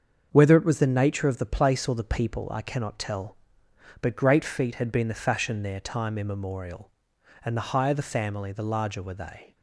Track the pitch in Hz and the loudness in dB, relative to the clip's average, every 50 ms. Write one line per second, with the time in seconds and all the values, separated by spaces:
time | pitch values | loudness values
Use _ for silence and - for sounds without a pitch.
0 | _ _ _ _ _ _ - 143 147 147 160 165 - 165 147 - 147 131 127 127 | _ _ _ _ _ _ 6 8 10 10 8 8 8 2 2 2 2 2 4 4
1 | 131 147 - - - 143 123 - 117 - - - 143 135 135 131 - - 127 117 | 2 2 0 0 -2 -2 -2 -2 -4 -4 0 2 2 2 2 0 -2 -4 -4 -4
2 | 110 - - - 120 110 - 120 104 - 110 110 - - - 131 113 104 - - | -2 -4 -2 -2 -2 -2 -4 -8 -8 -8 -8 -10 -10 -6 -6 -6 -6 -6 -8 -10
3 | - - 107 98 95 107 - _ _ _ _ _ _ _ _ _ - - - - | -8 -6 -6 -6 -6 -10 -14 _ _ _ _ _ _ _ _ _ -20 -20 -14 -4
4 | - 123 110 - 139 131 139 160 - - - - 135 120 117 - 123 117 - 120 | -4 -4 -2 2 4 6 6 4 2 -2 -4 -2 -4 -4 -2 -4 -4 0 0 0
5 | 113 113 110 - - 131 113 - - - 113 104 101 101 95 98 - - - 120 | 0 0 -4 -2 -2 -2 0 0 -2 -4 -4 -4 -4 -4 -6 -6 -8 -6 -4 -4
6 | 113 110 107 107 101 101 101 101 95 95 95 95 92 90 87 90 107 _ _ _ | -4 -2 -4 -4 -4 -4 -6 -6 -6 -6 -8 -8 -8 -10 -12 -14 -16 _ _ _
7 | _ _ _ _ _ _ - - - 117 117 117 - - - 131 131 139 147 143 | _ _ _ _ _ _ -20 -10 -6 -4 -4 -4 -4 -2 0 0 2 2 0 -2
8 | - - - 120 107 104 101 104 101 98 98 110 107 107 110 110 110 104 - 101 | -4 -4 -4 -4 -2 -2 -4 -6 -8 -8 -6 -6 -4 -2 -2 -2 -2 -4 -6 -8
9 | 90 95 92 98 85 - - - - - _ _ | -10 -10 -10 -10 -12 -14 -14 -20 -20 -20 _ _